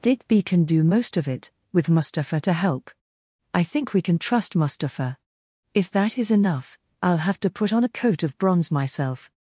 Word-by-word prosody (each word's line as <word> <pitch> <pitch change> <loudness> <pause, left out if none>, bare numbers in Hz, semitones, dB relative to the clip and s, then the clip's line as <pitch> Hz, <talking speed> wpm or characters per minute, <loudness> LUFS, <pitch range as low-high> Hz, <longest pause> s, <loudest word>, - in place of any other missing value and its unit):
Digby 235 -3 +3
can 185 -2 +2
do 160 0 +2
most 210 +9 +3
of 165 -5 -1
it, 130 -2 -6 0.2
with 175 -5 +2
Mustafa 160 -1 +1
to 185 +5 +2
help. 170 -6 -1 0.6
I 175 - +3
think 270 - -3
we 190 - +3
can 175 0 +1
trust 235 +2 0
Mustafa. 140 -4 -2 0.6
If 195 -2 +1
that 210 +5 +1
is 230 -2 -1
enough, 190 -11 +1 0.2
I'll 180 -1 +3
have 180 +4 -1
to 195 -3 0
put 210 +3 -1
on 230 +2 +3
a 250 - +2
coat 210 -10 -1
of 150 -5 -3
bronze 180 -4 +2
myself. 135 -2 -2
175 Hz, 190 wpm, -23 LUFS, 155-205 Hz, 0.6 s, Digby